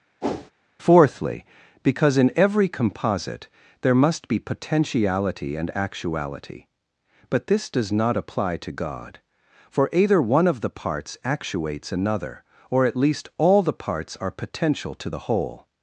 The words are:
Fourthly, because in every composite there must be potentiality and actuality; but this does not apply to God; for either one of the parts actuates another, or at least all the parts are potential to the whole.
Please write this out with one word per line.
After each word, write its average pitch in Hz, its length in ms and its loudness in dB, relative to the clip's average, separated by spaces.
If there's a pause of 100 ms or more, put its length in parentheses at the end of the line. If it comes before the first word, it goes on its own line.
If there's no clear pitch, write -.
(800)
Fourthly, 131 640 4 (380)
because 147 340 2
in 131 180 6
every 202 320 2
composite 101 800 -4 (340)
there 127 100 4
must 143 360 2
be 107 100 0
potentiality 98 1160 -2
and 82 220 -4
actuality; 78 880 -6 (640)
but - 200 -2
this 208 200 0
does 104 240 -2
not 110 240 2
apply 92 400 -4
to - 140 -10
God; 67 480 -10 (500)
for - 240 0
either 190 300 4
one 139 240 2
of 135 140 0
the 117 100 -4
parts - 520 -8
actuates 80 680 -4
another, 92 520 -4 (260)
or 127 160 2
at 123 100 -2
least 143 400 0
all 190 240 4
the 165 140 -2
parts - 420 -6
are 95 140 -4
potential - 640 -4
to - 160 -8
the 78 180 -8
whole. 76 400 -2 (160)